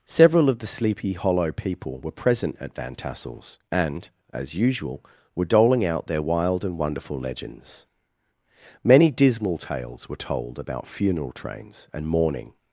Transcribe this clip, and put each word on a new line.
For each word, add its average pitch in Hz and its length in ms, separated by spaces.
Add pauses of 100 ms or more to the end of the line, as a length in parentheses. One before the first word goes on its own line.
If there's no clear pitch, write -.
Several 165 440
of 117 100
the 110 80
Sleepy 104 460
Hollow 90 380
people 76 480
were 76 140
present 120 480
at 65 140
Van 64 220
Tassel's, - 640 (120)
and, 82 380 (240)
as 69 220
usual, 92 500 (300)
were 90 100
doling 113 400
out 82 220
their 78 160
wild 87 420
and 90 120
wonderful 76 420
legends. 60 680 (960)
Many 143 280
dismal 110 460
tales 62 520
were 71 80
told 62 420
about 65 280
funeral 82 460
trains, - 600
and 78 140
mourning 78 460 (200)